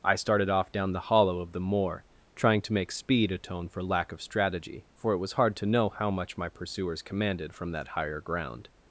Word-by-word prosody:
I - - +6
started 105 -2 +3
off 95 -1 +2
down 95 -2 -1
the 90 +4 -6
hollow 95 -5 +6
of 85 -1 -9
the 90 - -6
moor, 95 -2 -1 0.3
trying 110 -2 +4
to 110 - -4
make 95 -4 0
speed 115 -7 +3
atone 90 -2 -6
for 90 -1 -7
lack 90 -2 0
of - - -12
strategy, 95 -5 -2
for - - 0
it - - 0
was 95 +1 -4
hard 115 -5 +4
to 100 - -3
know 110 -1 +4
how 105 +1 -2
much 95 -1 -4
my 85 -1 -3
pursuers 90 -1 -6
commanded 95 -6 -2
from 85 -2 -7
that 75 -4 -6
higher 75 0 -3
ground. 80 -4 -6
95 Hz, 220 wpm, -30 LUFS, 85-105 Hz, 0.3 s, I